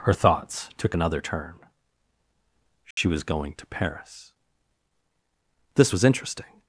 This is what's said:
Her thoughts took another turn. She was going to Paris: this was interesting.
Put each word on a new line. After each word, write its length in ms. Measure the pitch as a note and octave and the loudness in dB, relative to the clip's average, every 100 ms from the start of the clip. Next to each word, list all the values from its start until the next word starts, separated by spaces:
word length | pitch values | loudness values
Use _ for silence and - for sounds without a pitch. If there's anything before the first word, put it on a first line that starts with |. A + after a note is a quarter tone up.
Her 100 | - | 0
thoughts 560 | G2 F#2 D#2 - - - - | 4 4 4 -4 -14 -14 -6
took 180 | A2 | -4
another 280 | F2 E2 D#2 | 0 0 -2
turn. 360 | - D#2+ D2+ E2+ - _ _ _ _ _ _ _ _ _ _ _ | -4 -8 -8 -16 -20 _ _ _ _ _ _ _ _ _ _ _
She 220 | - - F#2 | -14 -2 0
was 160 | D#2+ | 0
going 320 | - D2+ D2 | -2 -4 -4
to 100 | - | -12
Paris: 680 | - - F#2 - - - - _ _ _ _ _ _ _ _ _ _ _ _ _ _ | -14 -4 -4 -6 -18 -20 -20 _ _ _ _ _ _ _ _ _ _ _ _ _ _
this 220 | - C3+ | 4 4
was 100 | F#2 | 6
interesting. 440 | B2+ C3 - - - - | 4 2 -4 -14 -16 -20